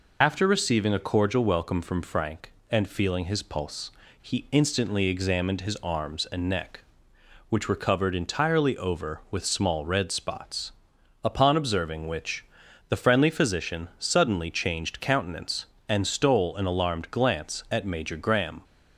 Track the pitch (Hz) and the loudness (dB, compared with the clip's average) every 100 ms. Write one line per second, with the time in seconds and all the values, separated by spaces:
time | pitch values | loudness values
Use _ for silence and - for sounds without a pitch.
0 | _ _ 143 - 190 196 - 113 104 101 | _ _ 4 4 2 2 4 2 4 0
1 | - 110 104 127 110 85 - 90 82 90 | 2 2 4 2 2 2 2 -2 0 -4
2 | - 92 78 80 - - _ 113 98 - | -2 -4 -4 -8 -16 -20 _ 0 0 0
3 | 98 90 87 104 - 78 73 - - - | 0 0 -2 -4 -4 -6 -6 -10 -12 -16
4 | - - - 123 - 143 147 - 104 101 | -20 -20 -6 -6 2 2 4 0 0 2
5 | 95 90 95 90 90 98 95 104 87 80 | 2 2 0 2 0 -2 -4 -6 -4 -4
6 | 73 78 - 90 90 92 - - _ _ | -4 -8 -6 -4 -2 -2 -4 -16 _ _
7 | _ _ - - - 110 - 98 - 92 | _ _ -20 -20 -2 -2 0 -2 0 2
8 | 95 90 85 - 156 160 143 - 92 82 | 2 -2 -4 -2 2 2 2 0 -4 -4
9 | 80 78 - 95 - - 98 80 76 95 | -6 -8 -8 -6 -4 0 0 0 0 -2
10 | 90 - - 80 - - - - _ _ | 0 -4 -6 -8 -10 -10 -10 -14 _ _
11 | _ _ 110 - 139 156 139 101 80 78 | _ _ -6 4 4 4 2 0 0 -6
12 | 80 80 - - - - - - _ 104 | -6 -6 -6 -10 -12 -20 -20 -20 _ 2
13 | 131 127 151 156 135 90 - 85 85 - | 4 6 4 2 0 0 -4 -8 -10 -8
14 | - 175 156 92 82 - 95 82 80 - | 0 2 4 2 -2 -2 -2 -2 -6 -6
15 | - 135 90 82 - - - _ - 104 | 0 0 0 -8 -8 -8 -10 _ -2 0
16 | 95 - 143 120 85 98 95 90 90 82 | 0 2 4 4 2 0 0 0 0 -2
17 | - 120 127 80 73 - - 113 101 82 | -6 0 0 0 -6 -12 -4 -4 -2 -6
18 | 78 80 110 110 82 80 - _ _ | -6 -4 0 0 0 -8 -20 _ _